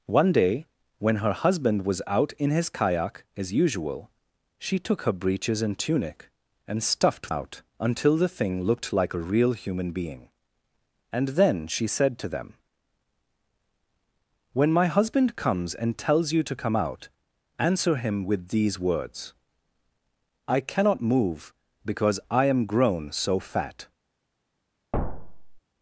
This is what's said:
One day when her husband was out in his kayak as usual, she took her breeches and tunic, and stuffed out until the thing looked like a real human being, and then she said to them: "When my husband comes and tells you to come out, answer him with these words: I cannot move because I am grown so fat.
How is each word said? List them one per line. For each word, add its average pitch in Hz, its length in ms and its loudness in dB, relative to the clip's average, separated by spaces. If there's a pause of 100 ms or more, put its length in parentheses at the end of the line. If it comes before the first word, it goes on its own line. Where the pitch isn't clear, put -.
One 160 260 4
day 117 340 4 (320)
when 110 200 2
her 101 160 0
husband 123 520 0
was 95 200 0
out 110 320 0
in 143 120 -2
his 160 200 -2
kayak 90 540 -2 (140)
as 95 160 -6
usual, 101 560 -2 (500)
she - 200 -4
took - 240 -2
her 110 100 2
breeches 95 480 -2
and 104 160 -2
tunic, 113 520 -4 (380)
and 110 160 -4
stuffed - 500 0
out - 320 -6 (180)
until 147 380 2
the 175 120 0
thing 92 340 -2
looked 113 300 -2
like 92 200 2
a 85 160 -6
real 120 240 2
human 92 380 -4
being, 78 380 -8 (840)
and 131 160 -2
then 135 380 2
she - 200 -2
said 135 320 0
to 92 100 -6
them: 67 260 -8 (2000)
"When 147 180 4
my 175 160 4
husband 220 480 2
comes 90 400 -2
and 117 220 -2
tells 156 340 0
you 160 120 2
to - 180 -6
come 113 160 0
out, 73 320 -4 (500)
answer 170 380 0
him 104 280 -2
with 92 240 -2
these 107 300 0
words: 82 540 -4 (1120)
I 131 140 2
cannot 196 400 2
move 110 540 0 (320)
because 104 340 2 (100)
I 135 220 4
am 123 140 2
grown 98 460 0
so 95 260 0
fat. - 480 -6 (2000)